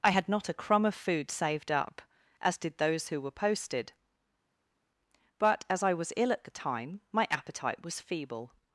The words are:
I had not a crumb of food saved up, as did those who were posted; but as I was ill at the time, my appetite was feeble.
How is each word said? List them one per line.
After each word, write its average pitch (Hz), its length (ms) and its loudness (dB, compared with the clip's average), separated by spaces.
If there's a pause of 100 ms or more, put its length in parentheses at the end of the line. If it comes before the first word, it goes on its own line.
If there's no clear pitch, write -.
I 202 80 6
had 190 200 4
not 202 200 0
a 170 60 -4
crumb 208 300 2
of 208 100 2
food 160 360 -2
saved 151 400 -2
up, - 320 -2 (380)
as - 160 0
did - 220 -6
those 160 300 2
who 151 120 -2
were 139 100 -6
posted; 202 640 -2 (1500)
but 214 300 4
as 190 140 0
I 190 100 4
was 165 240 -2
ill 247 160 2
at - 100 -2
the - 80 -16
time, 139 500 -6 (100)
my 220 200 2
appetite - 520 -4
was 170 180 -10
feeble. 131 520 -8 (220)